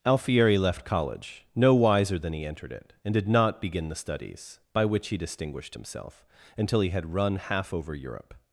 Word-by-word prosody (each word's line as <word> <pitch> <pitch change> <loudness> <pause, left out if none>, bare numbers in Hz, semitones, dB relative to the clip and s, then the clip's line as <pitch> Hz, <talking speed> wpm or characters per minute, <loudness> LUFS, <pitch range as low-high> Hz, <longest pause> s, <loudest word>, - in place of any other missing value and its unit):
Alfieri 125 -5 +5
left 95 -2 0
college - - -5
no 130 +2 +7
wiser 100 -5 +4
than 85 -1 -6
he 75 0 -7
entered 75 0 -10
it, - - -15
and 105 - -2
did 105 -2 +1
not 110 -1 +3
begin 90 -5 -5
the 80 - -8
studies - - -10
by 110 - +3
which 105 0 -1
he 105 - -3
distinguished 80 -3 -9
himself, - - -13 0.3
until 110 +1 +1
he 95 -3 +1
had 85 -4 -5
run 100 +1 0
half 95 0 -4
over 80 -2 -6
Europe. 65 -4 -12
100 Hz, 190 wpm, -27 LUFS, 85-110 Hz, 0.3 s, no